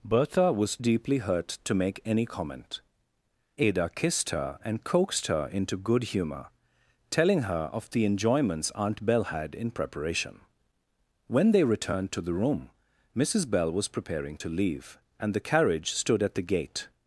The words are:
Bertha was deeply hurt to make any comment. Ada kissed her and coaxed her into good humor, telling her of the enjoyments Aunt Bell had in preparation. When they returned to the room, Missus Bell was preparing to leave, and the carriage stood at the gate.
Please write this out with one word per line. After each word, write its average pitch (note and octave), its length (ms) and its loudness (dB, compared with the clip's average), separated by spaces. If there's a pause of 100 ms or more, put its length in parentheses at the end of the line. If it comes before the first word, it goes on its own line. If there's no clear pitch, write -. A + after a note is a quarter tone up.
Bertha D3 480 4
was G#2 260 0
deeply A#2 400 2
hurt F#2 480 -2
to - 80 -2
make F#2+ 320 0
any A2 220 0
comment. C#2+ 540 -10 (800)
Ada F2+ 300 2
kissed - 400 -2
her C#2+ 340 -4
and A2 220 -4
coaxed - 420 0
her D2+ 240 0
into G2 240 -2
good A2+ 280 2
humor, D#2 440 -4 (640)
telling E3+ 320 4
her E2+ 320 -2
of - 160 -8
the A2+ 160 2
enjoyments G2+ 680 0
Aunt G#2 280 -4
Bell A2+ 200 2
had D#2 300 -6
in - 180 -6
preparation. D2+ 680 -6 (880)
When E3+ 240 4
they G3 120 6
returned F#2+ 480 0
to F#2+ 100 -4
the E2+ 120 -4
room, F2 360 -2 (440)
Missus D#3+ 300 0
Bell F#2 260 2
was F#2+ 200 -2
preparing D#2 480 -6
to - 120 -10
leave, E2 520 -2 (200)
and G#2+ 140 -2
the G#2 60 0
carriage G2+ 520 2
stood G#2+ 300 2
at G2+ 140 -2
the G2 60 -2
gate. E2+ 460 -4 (180)